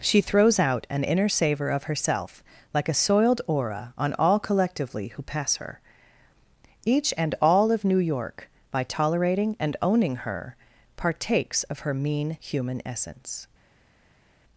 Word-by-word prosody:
She 210 Hz, -, +5 dB
throws 205 Hz, +1 st, +5 dB
out 130 Hz, -9 st, +1 dB
an 140 Hz, 0 st, -2 dB
inner 190 Hz, +9 st, +2 dB
savor 150 Hz, -6 st, +1 dB
of 140 Hz, 0 st, -1 dB
herself 150 Hz, -2 st, -2 dB, 0.3 s
like 150 Hz, +1 st, 0 dB
a -, -, +1 dB
soiled 215 Hz, -, +4 dB
aura 120 Hz, -6 st, -3 dB
on 145 Hz, -1 st, -1 dB
all 190 Hz, +6 st, +4 dB
collectively 180 Hz, -, -2 dB
who -, -, -12 dB
pass 145 Hz, +1 st, -1 dB
her. -, -, -12 dB, 1.0 s
Each 285 Hz, +7 st, +2 dB
and 160 Hz, -1 st, -1 dB
all 190 Hz, +8 st, +6 dB
of 220 Hz, -3 st, 0 dB
New 190 Hz, -1 st, +4 dB
York 150 Hz, -9 st, -3 dB, 0.2 s
by 130 Hz, -1 st, -1 dB
tolerating 180 Hz, +9 st, 0 dB
and 150 Hz, -1 st, -2 dB
owning 185 Hz, -, +2 dB
her 125 Hz, 0 st, -8 dB, 0.4 s
partakes 175 Hz, +7 st, 0 dB
of 145 Hz, -1 st, -9 dB
her 145 Hz, -, -3 dB
mean 150 Hz, +3 st, -3 dB
human 130 Hz, -5 st, -5 dB
essence. 125 Hz, -3 st, -7 dB
155 Hz, 145 wpm, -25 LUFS, 140-200 Hz, 1.0 s, all